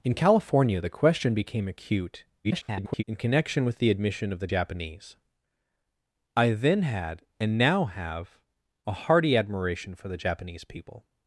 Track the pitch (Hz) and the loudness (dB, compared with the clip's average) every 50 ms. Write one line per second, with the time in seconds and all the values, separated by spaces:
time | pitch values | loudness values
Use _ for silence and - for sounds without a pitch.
0 | _ 127 120 - 160 185 220 220 - - - 139 135 117 98 90 85 87 - - | _ 0 0 2 4 4 4 4 4 4 4 4 4 4 2 0 -2 -6 -2 4
1 | - 156 170 - - 123 113 107 101 - - 113 101 95 90 - - - 107 98 | 4 4 4 4 0 0 2 0 -2 -2 -2 -4 -4 -4 -6 -10 -4 -2 0 0
2 | 90 87 - - - _ _ _ _ 104 180 - - - 107 95 101 - - - | 0 -4 -10 -16 -20 _ _ _ _ -2 -2 -2 -4 -6 -6 -6 -4 -6 -4 -6
3 | 113 - 110 - - 120 127 151 156 - - 147 127 120 117 _ 120 113 101 98 | -4 -6 -6 -4 -2 2 2 2 0 0 -2 0 0 0 0 _ 2 2 4 4
4 | 104 104 98 - 110 101 98 87 95 87 98 90 87 - 92 87 85 80 78 85 | 0 -2 -2 -2 -4 -4 -4 -4 -4 -2 0 -2 -2 -2 -6 -8 -8 -8 -10 -14
5 | - - - _ _ _ _ _ _ _ _ _ _ _ _ _ _ _ _ _ | -18 -20 -20 _ _ _ _ _ _ _ _ _ _ _ _ _ _ _ _ _
6 | _ _ _ _ _ _ _ 120 120 120 110 107 117 147 190 208 185 143 113 95 | _ _ _ _ _ _ _ 2 2 2 2 2 2 2 2 2 0 -2 -2 -4
7 | 85 80 80 - _ _ _ _ 110 107 110 113 120 139 180 202 170 107 87 95 | -4 -6 -8 -10 _ _ _ _ -2 -2 2 4 4 4 4 2 0 -2 -4 -8
8 | 87 82 80 82 90 - _ _ _ _ _ _ _ _ _ _ _ - 98 - | -8 -6 -8 -8 -10 -12 _ _ _ _ _ _ _ _ _ _ _ -8 -8 -6
9 | - - 160 175 160 156 131 113 104 104 101 95 92 90 87 - - 95 92 - | 2 4 4 4 6 4 4 2 2 0 -4 -2 -2 -2 -4 -4 -8 -14 -14 -12
10 | - 98 92 85 - 92 87 - 92 90 85 82 - _ - - - - - 110 | -10 -10 -10 -4 -2 -2 -2 -2 -8 -12 -12 -14 -16 _ -16 -16 -16 -16 -20 -20
11 | _ _ _ _ _ | _ _ _ _ _